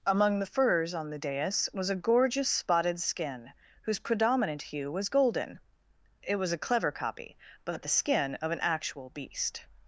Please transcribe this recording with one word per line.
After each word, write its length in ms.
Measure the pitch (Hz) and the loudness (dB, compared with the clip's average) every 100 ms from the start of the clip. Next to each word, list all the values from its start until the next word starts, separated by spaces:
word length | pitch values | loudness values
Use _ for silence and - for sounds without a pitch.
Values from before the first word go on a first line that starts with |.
Among 340 | - 196 208 202 | 2 4 4 4
the 80 | 196 | 0
furs 480 | - 262 170 165 | 2 4 4 2
on 160 | 175 151 | -2 -4
the 80 | 151 | -4
dais 500 | 143 139 160 - - | -2 0 0 0 -2
was 160 | 202 185 | -2 -2
a 40 | |
gorgeous 540 | 190 196 240 254 262 269 | 0 4 4 4 2 0
spotted 500 | - - 170 175 175 | -2 2 2 2 -2
skin, 540 | - - 151 127 117 - _ - | -4 -2 -4 -4 -12 -20 _ -10
whose 160 | - 214 | -4 -4
predominant 640 | - 220 220 254 185 147 | -2 2 4 4 0 -2
hue 280 | - 147 143 | -6 -6 -4
was 180 | 170 202 | -4 0
golden. 520 | 277 262 170 82 85 _ _ _ _ _ _ | 4 4 2 -6 -10 _ _ _ _ _ _
It 140 | - 202 | -4 -2
was 160 | 185 | 0
a 40 | 170 | -2
clever 340 | - 240 170 | 0 0 0
copy, 460 | - 117 - - - - - | -2 -6 -6 -16 -18 -20 -12
but 180 | - 165 | -8 -6
the 60 | 151 | -2
skin 460 | - - 214 139 | -2 2 0 0
of 160 | - 160 | -4 -4
an 100 | 170 | -2
actual 480 | 170 160 - 143 131 | -2 -2 -4 -10 -12
beast. 560 | 147 131 - - - - - | -10 -10 -6 -6 -6 -16 -20